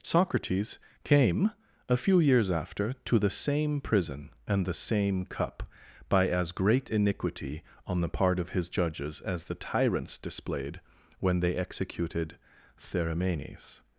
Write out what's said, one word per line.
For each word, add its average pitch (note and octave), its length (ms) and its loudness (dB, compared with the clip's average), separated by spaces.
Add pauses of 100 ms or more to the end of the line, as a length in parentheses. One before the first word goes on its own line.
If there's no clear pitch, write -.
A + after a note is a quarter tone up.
Socrates - 760 0 (240)
came, C#3 480 4 (360)
a B2 100 4
few F#3 220 4
years B2+ 300 4
after, F#2 440 -2
to - 260 0
the G2 100 4
same D3 520 -2
prison D2+ 500 -2 (160)
and G2 180 2
the F#2 80 -2
same G2 520 0
cup - 380 -6 (460)
by F#2+ 180 4
as F2+ 240 0
great A2 380 2
iniquity F#2+ 760 -2 (220)
on F2+ 160 0
the E2 80 -2
part F#2 300 0
of E2+ 100 -4
his F2 200 -2
judges D#2+ 500 -4
as F2 260 -6
the - 100 -6
tyrants G#2 600 -2
displayed D2+ 640 -6 (400)
when F2+ 200 2
they F2 160 2
executed E2+ 840 -4 (400)
Theramenes. E2+ 1040 -4 (160)